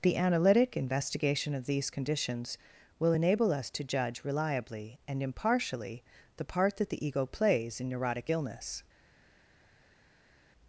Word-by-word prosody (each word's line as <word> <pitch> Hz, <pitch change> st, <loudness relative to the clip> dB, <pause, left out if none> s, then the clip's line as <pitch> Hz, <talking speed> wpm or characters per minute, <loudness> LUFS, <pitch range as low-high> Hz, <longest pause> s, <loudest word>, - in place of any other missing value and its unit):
The 180 Hz, -1 st, +4 dB
analytic 190 Hz, +8 st, +5 dB
investigation 140 Hz, +2 st, 0 dB
of 130 Hz, -3 st, -5 dB
these 140 Hz, -1 st, 0 dB
conditions 130 Hz, -4 st, -3 dB, 0.4 s
will 165 Hz, +1 st, +4 dB
enable 185 Hz, +6 st, +4 dB
us 140 Hz, -4 st, -3 dB
to 145 Hz, -, -4 dB
judge 125 Hz, -2 st, -2 dB
reliably 130 Hz, -6 st, -3 dB
and 135 Hz, -1 st, -4 dB
impartially 130 Hz, -, -1 dB, 0.4 s
the 160 Hz, -, -4 dB
part 190 Hz, +5 st, +1 dB
that 210 Hz, -, -1 dB
the -, -, -5 dB
ego 140 Hz, -2 st, 0 dB
plays 130 Hz, -, +1 dB
in 130 Hz, -, -4 dB
neurotic 125 Hz, +2 st, -2 dB
illness. 160 Hz, -5 st, -3 dB
140 Hz, 130 wpm, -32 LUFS, 125-170 Hz, 0.4 s, analytic